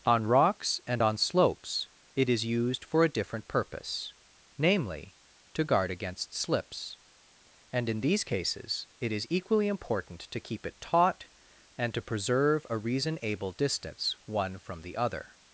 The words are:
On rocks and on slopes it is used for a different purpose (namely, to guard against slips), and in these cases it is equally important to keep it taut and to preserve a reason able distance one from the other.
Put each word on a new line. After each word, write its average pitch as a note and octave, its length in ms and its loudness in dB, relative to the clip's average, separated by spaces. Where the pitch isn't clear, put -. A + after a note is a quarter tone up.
On A2+ 220 4
rocks C#3 600 4
and A#2 160 0
on A2 160 2
slopes - 720 0
it C3 140 2
is A2+ 160 2
used A#2+ 400 0
for D#3+ 180 4
a D#3+ 60 2
different - 380 -4
purpose - 680 -4
(namely, C3+ 560 0
to D#3 100 -2
guard G2 280 4
against F2+ 440 -6
slips), - 640 -4
and A#2+ 200 -2
in A2 100 0
these E3 240 2
cases - 600 -4
it A#2 100 -2
is G#2 160 -4
equally G3+ 400 2
important G#2 540 -4
to - 180 -8
keep - 260 -8
it - 140 -6
taut - 460 2
and A#2+ 180 -2
to A#2 60 0
preserve B2+ 680 2
a A2+ 80 0
reason C3+ 440 -2
able G2+ 300 -2
distance - 720 -2
one F#2+ 340 -2
from F2 220 -10
the F2 160 -8
other. A2 400 -2